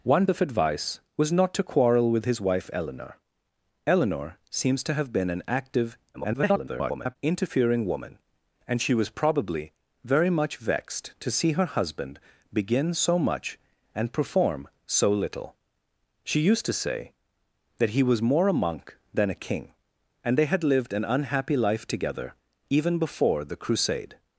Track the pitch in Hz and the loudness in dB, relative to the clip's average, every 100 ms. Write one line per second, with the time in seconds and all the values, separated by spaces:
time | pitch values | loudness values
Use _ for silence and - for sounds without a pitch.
0 | 117 156 190 170 156 107 78 76 - - | 4 4 4 2 0 2 2 0 -6 -10
1 | _ - 151 175 185 - 190 151 123 120 | _ -2 2 4 2 0 0 4 6 6
2 | 117 113 117 120 95 92 - 90 78 64 | 4 2 0 0 0 0 -2 -6 -6 -8
3 | 62 - _ _ _ _ _ _ - 185 | -14 -16 _ _ _ _ _ _ 0 2
4 | 120 76 76 - _ - 131 131 - 147 | 2 0 -6 -12 _ -2 0 0 -2 -4
5 | 139 110 90 87 - 127 131 127 117 - | -2 -2 0 -4 -2 -4 -2 -2 -2 -6
6 | _ - 104 117 147 196 135 123 135 131 | _ -8 -6 -2 0 0 -2 -4 -4 -4
7 | 127 - 147 180 175 135 120 120 101 73 | -6 -4 -2 -2 0 2 2 2 0 -4
8 | 62 - _ _ _ _ - 120 - 117 | -6 -18 _ _ _ _ -6 -4 0 0
9 | 104 - 151 151 95 80 78 _ _ _ | 0 0 0 0 -2 -6 -8 _ _ _
10 | 113 143 180 170 151 - 110 78 - - | 0 2 2 0 -2 -4 -2 -2 -4 -12
11 | - _ 127 - 165 151 180 - 85 - | -12 _ -6 -2 0 0 -2 -2 -4 -4
12 | 67 69 - _ _ 110 98 123 165 165 | -10 -10 -20 _ _ -4 0 0 0 0
13 | - 175 127 71 - - _ _ _ 104 | 0 2 2 -2 -6 -14 _ _ _ -6
14 | 117 - 139 190 127 71 71 _ - - | -4 -2 0 2 2 -2 -10 _ -6 0
15 | 107 104 85 64 - _ _ _ _ _ | 2 2 -2 -6 -12 _ _ _ _ _
16 | _ _ - 151 160 220 - - - 58 | _ _ -4 2 4 2 0 -4 -4 -6
17 | - _ _ _ _ _ _ _ 113 117 | -8 _ _ _ _ _ _ _ 0 4
18 | 127 117 117 147 196 143 87 78 - - | 2 4 2 2 2 2 0 -4 -12 -20
19 | _ 107 101 90 - 87 - _ _ _ | _ 0 0 -2 -6 -6 -6 _ _ _
20 | _ _ 123 127 147 180 156 131 120 101 | _ _ 0 2 2 0 2 2 0 -4
21 | 107 131 135 139 131 139 104 110 - 95 | 0 -2 0 -4 0 0 2 0 -4 -4
22 | 76 65 64 _ _ _ _ 143 160 170 | -4 -4 -10 _ _ _ _ 0 2 0
23 | 156 - 123 76 73 85 - 113 - 69 | -2 2 2 2 -4 -8 -2 0 0 -4
24 | - - _ | -8 -18 _